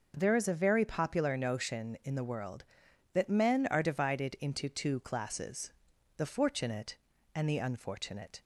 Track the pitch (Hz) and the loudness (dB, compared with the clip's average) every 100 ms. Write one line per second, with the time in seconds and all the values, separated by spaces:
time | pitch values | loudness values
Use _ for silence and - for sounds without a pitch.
0 | _ 147 196 233 208 165 196 220 220 - | _ 2 4 4 2 2 4 4 2 0
1 | 165 175 147 131 127 123 - 117 113 113 | 0 2 2 2 0 0 -2 -4 -6 -6
2 | 143 135 123 117 98 - - - - _ | -4 -2 -2 -4 -6 -10 -16 -20 -20 _
3 | _ 180 185 208 226 262 269 151 156 147 | _ 0 2 4 4 4 2 2 2 2
4 | 139 139 135 - 143 139 139 - 147 131 | 0 0 -2 -2 -4 -2 -4 -2 0 0
5 | - 123 107 - - - - _ _ _ | -2 -4 -4 -6 -6 -8 -12 _ _ _
6 | _ - 147 - 277 - 120 107 107 - | _ -6 -4 0 0 0 -4 -4 -8 -14
7 | _ _ _ 156 156 151 127 123 - 98 | _ _ _ -4 0 0 -2 -4 -6 -8
8 | - 101 104 - | -8 -10 -12 -18